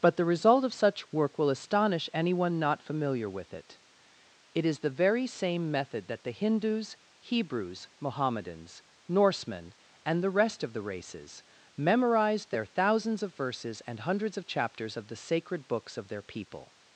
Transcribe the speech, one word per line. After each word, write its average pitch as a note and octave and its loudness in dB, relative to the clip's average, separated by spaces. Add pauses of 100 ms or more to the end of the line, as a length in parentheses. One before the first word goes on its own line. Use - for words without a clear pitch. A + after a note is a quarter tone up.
But E3+ 8
the F3 2
result A3 6
of A#3 -2
such - 2
work D3+ 2
will D3 4
astonish G3+ 0
anyone F3 0
not D3 2
familiar C#3 -2
with F#2+ -8
it. - -16 (760)
It D#3+ 0
is D#3+ 0
the D3+ -2
very G3 2
same F3 -2
method C3+ -2
that A2+ -8
the B2+ -4
Hindus, G#3+ -2 (220)
Hebrews, B2+ -4 (120)
Mohammedans, A2 -4 (260)
Norsemen, E3+ 0 (300)
and E3+ 0
the F#3+ 0
rest G#3+ 2
of A#2+ -6
the A2 -4
races, F2 -10 (340)
memorized G#3+ 2
their A2 -2
thousands G#3+ 0
of F#3+ -8
verses B2 -6
and A2+ -8
hundreds F#3+ -2
of F#3 -8
chapters A#2 -4
of G#2 -10
the A2+ -10
sacred E3 -4
books - -4
of G#2 -10
their G#2 -8
people. - -12 (220)